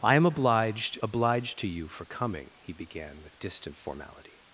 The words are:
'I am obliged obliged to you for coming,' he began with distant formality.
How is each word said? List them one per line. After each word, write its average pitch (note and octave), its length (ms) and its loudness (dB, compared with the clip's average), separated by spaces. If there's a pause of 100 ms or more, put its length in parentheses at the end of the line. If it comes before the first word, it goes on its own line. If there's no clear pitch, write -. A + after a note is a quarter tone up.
'I A#2 120 6
am D#3+ 100 8
obliged A2+ 760 2
obliged A#2 580 0
to A2 80 -4
you E2+ 200 -6
for - 180 -14
coming,' F2+ 540 -6
he - 140 -12
began D#2 480 -12
with D2+ 180 -20
distant E2 380 -10
formality. - 640 -14 (120)